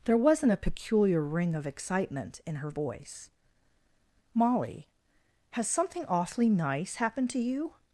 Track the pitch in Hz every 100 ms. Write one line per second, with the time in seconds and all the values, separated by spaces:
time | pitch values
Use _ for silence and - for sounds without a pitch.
0 | - 233 277 311 262 196 - - - 214
1 | 202 170 147 165 175 160 143 - - 185
2 | 190 135 95 - - 147 147 139 143 107
3 | - - - _ _ _ _ _ _ _
4 | _ _ _ 226 233 240 113 - - _
5 | _ _ _ _ _ - 214 - 349 349
6 | 311 175 175 - 233 196 147 135 185 -
7 | 226 269 254 262 240 269 320 _ _